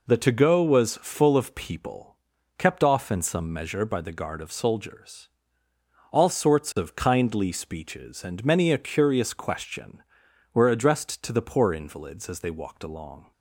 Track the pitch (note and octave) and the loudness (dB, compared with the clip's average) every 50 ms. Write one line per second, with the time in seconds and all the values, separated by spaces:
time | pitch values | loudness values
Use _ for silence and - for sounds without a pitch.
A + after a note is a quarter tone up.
0 | _ - A#2+ A#2 - C3+ A#2 A2 C#3 D#3 F3 F3 E3+ D#3 C#3+ B2+ A#2 A2 - - | _ 2 0 4 4 0 4 4 4 4 6 4 4 4 4 4 4 2 -4 -10
1 | - - - - D3+ D3 C#3 C3+ - - _ - - - E2 - - - G1+ G1+ | -14 -14 0 2 4 4 4 4 0 -2 _ -14 -10 -10 -10 -10 -10 -12 -14 -14
2 | - _ _ _ _ _ _ _ _ _ _ - - F#3 F3+ - D#3 C#3+ C3+ C3 | -18 _ _ _ _ _ _ _ _ _ _ 0 0 0 2 4 4 4 4 2
3 | - - G#2+ F2+ E2 - - F2 E2 E2 E2 D#2 E2 E2+ - G2 G#2+ A2 G#2 F2 | 0 -4 -4 -4 -2 -4 -4 -6 -6 -6 -6 -8 -8 -8 -4 -4 -4 -2 -4 -6
4 | D#2+ E2 E2 - F2+ D#2 D#2+ D#2+ D#2+ D#2 - - - A#2 A2+ G#2+ - - - - | -6 -8 -10 -8 -8 -8 -8 -10 -12 -12 -8 -2 -2 -2 -2 -2 -6 -14 -18 -20
5 | _ - - - - _ _ _ _ _ _ _ _ _ _ _ _ _ _ _ | _ -20 -20 -20 -20 _ _ _ _ _ _ _ _ _ _ _ _ _ _ _
6 | _ _ - D3 F3 F3 - - - D#3 D3 D3 - - - G#2 E2+ - _ - | _ _ 2 4 4 4 2 2 4 4 4 4 2 -2 -4 -4 -4 -4 _ 0
7 | - C3+ B2+ B2+ B2+ A#2 A2 G#2+ G2 F2+ E2+ - - _ F#2 D#2+ - - - C2 | 2 4 4 4 2 2 2 0 0 -2 -2 -6 -10 _ -10 -10 -10 -12 -14 -14
8 | C2 A#1 B1 - - F#2 F2+ F#2 A2 C#3+ D#3+ F#3 F3 E3 D3 B2+ - - - - | -14 -16 -16 -12 -10 -10 -10 -4 0 0 2 2 4 2 2 0 -2 -2 2 2
9 | D3 C#3+ C3+ B2+ A2+ - - - - - F2 - - - - - A1+ - - - | 4 4 4 2 0 -2 -6 -8 -6 -6 -6 -6 -8 -12 -14 -14 -14 -16 -20 -20
10 | _ _ _ _ _ _ _ _ _ _ _ A#2 A#2+ B2 A#2 A2+ A#2+ D3 D3+ - | _ _ _ _ _ _ _ _ _ _ _ 4 4 4 4 4 2 2 2 2
11 | - - - - - - A#2 A#2 A2 - - C#3+ A#2+ F#2+ E2 D#2 D#2 D#2 - D2+ | -4 -12 -12 -12 -10 -4 -4 -4 -4 0 0 2 2 2 2 -4 -8 -12 -12 -12
12 | D#2 C#2 D#2+ G2+ - - F2 - - F2 D#2+ D#2+ D2+ - - _ - D#2+ D#2 D#2+ | -12 -12 -14 -14 -12 -12 -10 -8 -8 -8 -8 -8 -12 -14 -14 _ -14 -12 -12 -12
13 | D#2 C#2+ C2 D2+ F2+ _ _ _ | -14 -16 -18 -20 -20 _ _ _